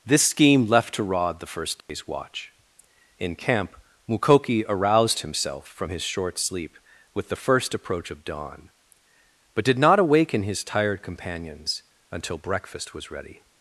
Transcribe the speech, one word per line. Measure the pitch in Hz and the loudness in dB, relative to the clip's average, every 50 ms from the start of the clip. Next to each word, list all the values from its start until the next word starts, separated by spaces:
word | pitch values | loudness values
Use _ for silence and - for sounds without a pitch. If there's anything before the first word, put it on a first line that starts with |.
| _ | _
This | - 143 151 - | 2 2 4 4
scheme | - - - 156 143 143 135 120 | 2 4 6 6 8 8 6 6
left | 104 117 117 - - - | 6 4 4 4 2 -4
to | - 110 | -4 -2
Rod | 95 95 90 87 85 80 82 | 0 0 0 0 0 -2 -4
the | 85 - | -10 -12
first | - 85 80 76 - | -8 -8 -6 -6 -8
day's | - _ - 76 - - | -10 _ -14 -14 -12 -10
watch | - 76 69 - - - - - - _ _ _ _ _ - _ _ _ _ _ _ _ _ | -8 -8 -8 -10 -10 -14 -14 -14 -14 _ _ _ _ _ -20 _ _ _ _ _ _ _ _
in | 95 87 82 | -6 -6 -6
camp. | - - - 127 107 90 - - - _ _ _ _ _ - | -4 0 0 0 0 0 -4 -10 -20 _ _ _ _ _ -4
Mukoki | 113 104 - - 143 139 - - 120 110 107 | -4 0 6 6 6 6 6 2 -2 -2 0
aroused | - 104 92 98 101 107 113 113 113 - - | -2 -2 0 2 4 4 4 4 4 0 -2
himself | - 76 73 - - 73 67 69 - | -4 -6 -6 -6 -6 -6 -6 -10 -14
from | - - - 95 87 | -18 -10 -10 -8 -6
his | 92 80 - | -6 -6 -6
short | - - 101 92 90 - - | -6 -4 -4 -4 -4 -4 -6
sleep | - - - 90 82 73 _ - _ _ _ _ _ _ _ | -6 -6 -6 -6 -8 -10 _ -20 _ _ _ _ _ _ _
with | 101 - | -8 -6
the | - - | -6 -8
first | - - - 131 127 - - | -4 0 2 2 2 2 -2
approach | - - - - 92 87 85 - | -8 -8 -6 -6 -6 -6 -6 -10
of | 82 73 _ | -14 -12 _
dawn | - 78 73 76 71 71 71 76 - _ _ _ _ _ _ _ _ _ _ _ _ _ _ _ _ _ | -10 -8 -8 -10 -12 -14 -16 -20 -20 _ _ _ _ _ _ _ _ _ _ _ _ _ _ _ _ _
but | 117 107 | -2 0
did | 127 127 123 | 0 2 4
not | 147 156 190 208 | 6 6 6 6
awaken | 190 156 147 156 160 - - 110 | 6 6 6 4 4 2 0 -2
his | 98 104 98 - | -2 -2 -4 -6
tired | - - - 104 104 104 101 92 | -8 -4 -2 0 0 0 -2 -4
companions | - - 87 - - 92 87 82 85 80 76 71 78 - - - _ _ _ _ _ _ | -8 -12 -12 -10 -10 -10 -8 -8 -10 -12 -14 -10 -8 -8 -8 -8 _ _ _ _ _ _
until | - 87 - - 90 | -12 -10 -8 -8 -8
breakfast | 78 - 90 95 90 - - - 73 - - | -8 -4 -4 -4 -4 -4 -8 -14 -14 -14 -12
was | - 78 71 - | -12 -14 -14 -12
ready. | 78 71 71 73 90 - _ _ _ _ | -12 -12 -12 -14 -20 -20 _ _ _ _